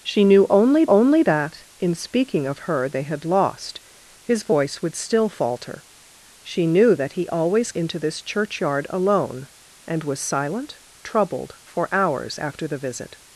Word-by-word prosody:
She 205 -2 +3
knew 195 0 +8
only 250 +11 +6
only 260 +11 +6
that, 150 - -1 0.2
in 175 -2 0
speaking 180 - -2
of 140 0 -6
her 140 -7 -2
they 135 0 -5
had 150 0 -7
lost, 185 +3 -1 0.4
his 235 -3 -1
voice 145 0 0
would 165 -2 -5
still 225 -2 +1
falter; 120 -9 -6 0.6
she 180 - -2
knew 190 +7 +6
that 140 0 -5
he 175 -2 -4
always 175 +8 0
into 170 0 -4
this 155 +1 -4
churchyard 145 -9 -3
alone, 185 - 0 0.4
and 160 -1 -4
was 140 -2 -5
silent, 145 - -4 0.2
troubled, 205 -5 -2
for 170 -1 -4
hours 190 0 -1
after 150 +2 -6
the 150 -2 -6
visit. 130 -2 -9
170 Hz, 155 wpm, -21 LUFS, 145-205 Hz, 0.6 s, knew